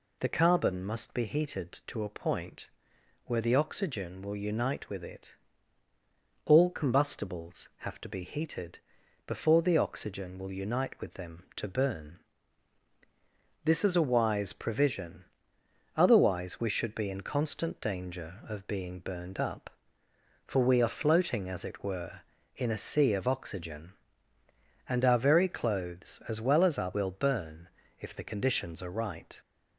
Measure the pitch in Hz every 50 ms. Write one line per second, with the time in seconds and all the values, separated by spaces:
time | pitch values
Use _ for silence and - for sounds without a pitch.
0 | _ _ _ _ - 127 - - 165 175 180 165 131 101 92 90 92 101 107 113
1 | - - - 123 117 101 127 151 156 139 - 98 85 87 - - _ - - 113
2 | 107 101 _ - - 160 135 90 87 90 - - - _ _ _ _ _ _ _
3 | _ _ _ _ _ - 120 117 107 117 123 139 151 - - - 202 156 123 104
4 | 92 87 92 92 95 101 104 104 101 104 107 113 120 131 139 - - - 101 90
5 | 87 85 90 - - - - _ _ _ _ _ _ _ _ _ _ _ _ _
6 | _ _ _ _ _ _ _ _ _ - 151 160 180 175 180 - 156 135 117 135
7 | 147 - - - - 90 90 82 82 85 - - - - _ _ - 104 - -
8 | - 104 - 95 90 - - 147 165 151 - - 87 82 - - _ _ _ _
9 | _ _ _ _ _ - 113 - - 160 160 165 165 180 170 143 104 - - -
10 | - 107 98 - 95 90 92 92 95 95 95 95 98 104 117 127 135 - - _
11 | - 90 _ - 87 85 82 82 - _ - - - 98 92 127 135 135 101 80
12 | 76 76 85 - _ _ _ _ _ _ _ _ _ _ _ _ _ _ _ _
13 | _ _ _ _ _ _ _ _ _ _ _ _ _ 151 165 - - 196 165 175
14 | 156 127 123 117 117 110 107 104 101 - - _ - 123 107 120 147 139 - -
15 | 87 85 85 87 - _ _ _ _ _ _ _ _ _ _ _ _ _ _ -
16 | 170 196 240 196 131 104 92 87 90 92 - - 120 110 - - - 107 - -
17 | 107 98 95 98 - - - 143 151 147 - - 165 165 165 _ - 113 98 90
18 | 90 90 85 90 82 82 90 104 - - 107 101 - - 107 98 92 90 90 90
19 | - 95 92 87 87 90 95 - 139 101 85 - _ - _ _ _ _ _ _
20 | _ _ _ _ _ _ _ _ _ - - 135 123 127 127 120 120 113 - -
21 | - 147 160 180 180 - - 107 92 92 92 90 - 98 - - - 101 95 90
22 | 85 90 95 92 - _ _ _ _ _ _ - 127 113 110 104 - - - 151
23 | 147 123 101 95 90 123 131 - - - - 92 82 85 76 76 78 87 92 _
24 | _ _ _ _ _ _ _ _ _ _ _ _ _ _ _ _ _ - 131 123
25 | 123 127 123 117 120 139 151 170 190 180 - - - 117 104 95 90 90 87 90
26 | - - - - - - 113 107 110 127 143 165 185 180 151 - 95 90 - 104
27 | 98 95 92 _ - 139 135 101 82 78 80 80 85 - _ _ _ _ _ _
28 | - - - - 92 - 110 104 98 131 - - - 87 82 - 92 90 90 110
29 | 117 101 82 85 - _ - - _ _ _ _ _ _ _